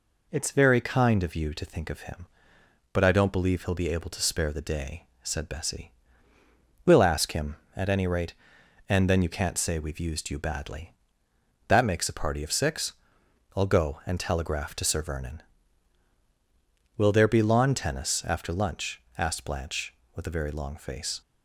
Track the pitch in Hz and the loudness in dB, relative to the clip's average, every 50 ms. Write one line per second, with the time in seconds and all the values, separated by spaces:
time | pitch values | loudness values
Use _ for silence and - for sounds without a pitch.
0 | _ _ _ _ _ _ - 143 - - - 143 139 131 127 120 - - - 131 | _ _ _ _ _ _ -6 -6 -6 0 4 6 6 6 6 4 2 0 2 4
1 | 127 120 113 101 87 80 - 80 78 76 76 - - - - 87 80 - 76 - | 4 6 4 2 0 -2 -4 -4 -4 -4 -4 -8 -12 -10 -10 -10 -8 -8 -10 -12
2 | - - - - 87 _ _ _ _ _ _ _ _ _ _ _ _ _ _ 98 | -12 -16 -14 -16 -18 _ _ _ _ _ _ _ _ _ _ _ _ _ _ 4
3 | 95 92 92 101 98 98 - 95 90 92 92 87 - - 90 87 87 76 82 85 | 4 6 6 6 4 4 2 0 0 0 0 0 -2 -6 -4 -2 -2 -2 -2 -4
4 | - - - - - - - - 80 73 76 73 - - 80 73 67 69 - 90 | -6 -8 -8 -4 -4 -4 -2 -2 -2 -2 -4 -6 -6 -4 -6 -6 -6 -8 -12 -14
5 | _ _ _ _ _ - - 80 73 - - - - - - - - - _ _ | _ _ _ _ _ -8 -6 -6 -6 -8 -10 -8 -8 -8 -8 -8 -16 -18 _ _
6 | _ _ _ _ _ _ _ _ _ _ _ _ _ _ _ _ _ 175 175 135 | _ _ _ _ _ _ _ _ _ _ _ _ _ _ _ _ _ 6 8 8
7 | 98 87 80 69 - - - 85 73 73 73 _ _ _ _ - 95 95 98 98 | 8 6 4 0 -2 -4 -4 -6 -6 -6 -10 _ _ _ _ -4 0 0 0 0
8 | 92 90 87 87 85 82 - _ _ _ _ _ _ _ _ _ _ - 101 95 | 0 0 -2 -2 -4 -6 -10 _ _ _ _ _ _ _ _ _ _ 2 4 4
9 | 95 92 95 95 90 80 - - 98 85 - - - - 85 80 76 78 76 - | 6 6 4 4 4 0 0 -2 -2 -2 -2 -2 -4 -2 -4 -4 -4 -6 -6 -4
10 | 87 82 78 78 - - 73 71 - 78 78 - - - 76 76 85 - _ _ | -4 -4 -4 -6 -6 -6 -8 -6 -6 -6 -6 -6 -8 -10 -12 -14 -14 -18 _ _
11 | _ _ _ _ _ _ _ _ _ _ _ _ _ - 92 113 131 107 87 78 | _ _ _ _ _ _ _ _ _ _ _ _ _ 4 4 4 4 2 -2 -2
12 | - - - - - 76 71 73 73 - - - 135 156 160 - - - - _ | -4 -6 -4 -4 -4 -4 -4 -4 -6 -4 -2 -2 -2 -2 -2 -4 -8 -8 -8 _
13 | _ _ _ _ _ _ _ _ _ _ _ 95 98 95 101 90 80 73 69 - | _ _ _ _ _ _ _ _ _ _ _ -2 0 4 4 2 2 0 -6 -8
14 | - - 90 85 - - 90 85 82 78 78 76 71 - - - 87 - - 78 | -6 -6 -6 -6 -2 -2 -2 -2 -2 -2 -4 -4 -6 -8 -8 -4 -4 -2 -2 -2
15 | 78 - 71 67 65 62 78 78 - _ _ _ _ _ _ _ _ _ _ _ | -4 -4 -8 -8 -8 -10 -12 -14 -16 _ _ _ _ _ _ _ _ _ _ _
16 | _ _ _ _ _ _ _ _ _ _ _ _ _ _ _ _ _ _ _ - | _ _ _ _ _ _ _ _ _ _ _ _ _ _ _ _ _ _ _ 4
17 | 104 104 98 107 110 107 120 113 107 107 113 117 127 139 131 - - 82 67 67 | 4 6 8 6 6 6 6 4 4 6 4 4 4 2 0 0 -2 -4 -6 -4
18 | - - - - - 80 85 - - - 85 92 104 90 92 - - - - _ | -4 -4 -4 -4 -2 -4 -4 -4 -4 -6 -2 -2 -2 -4 -4 -6 -10 -10 -10 _
19 | _ _ _ - 87 82 - - - - 71 69 65 - - - - - _ _ | _ _ _ -4 -4 -4 -4 -6 -6 -8 -8 -6 -6 -8 -8 -8 -8 -10 _ _
20 | _ _ _ - - 82 82 82 76 73 76 78 71 69 71 - - - 67 71 | _ _ _ -10 -8 -6 -4 -4 -4 -4 -6 -6 -8 -8 -10 -10 -12 -12 -12 -8
21 | - - - - _ _ _ _ | -8 -8 -10 -10 _ _ _ _